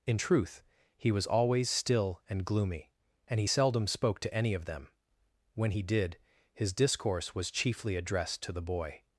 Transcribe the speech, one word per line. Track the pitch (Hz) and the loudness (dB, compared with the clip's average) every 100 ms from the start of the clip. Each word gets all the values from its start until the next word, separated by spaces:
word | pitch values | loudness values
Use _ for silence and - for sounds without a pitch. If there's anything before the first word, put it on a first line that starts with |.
In | - | 0
truth | 110 - 170 87 - _ _ _ _ | -2 4 2 2 -8 _ _ _ _
he | 120 | 0
was | 101 95 | 2 2
always | 110 120 123 123 | 2 4 2 0
still | - - 120 98 90 _ | -2 2 2 2 -4 _
and | 95 | -4
gloomy, | 92 104 98 82 - _ _ _ _ | 0 0 0 -4 -10 _ _ _ _
and | 113 | 0
he | |
seldom | 104 - 135 120 101 | 2 2 2 2 0
spoke | - 120 98 | 0 0 0
to | - | -4
any | 110 117 | 0 0
of | 95 | 0
them; | 82 76 69 _ _ _ _ _ _ | -4 -10 -12 _ _ _ _ _ _
when | - 110 | -2 0
he | 98 | 0
did, | 92 110 90 - _ _ _ | 0 0 0 -4 _ _ _
his | - 101 | -4 -4
discourse | 95 139 - 113 90 - | 2 2 2 -2 -2 -4
was | 98 90 | -6 -4
chiefly | - 127 110 110 92 | -2 -2 -2 -2 -2
addressed | 87 95 82 - | 0 -2 -2 -6
to | - | -6
the | 87 | -6
boy. | 85 90 78 - _ | -4 -4 -4 -10 _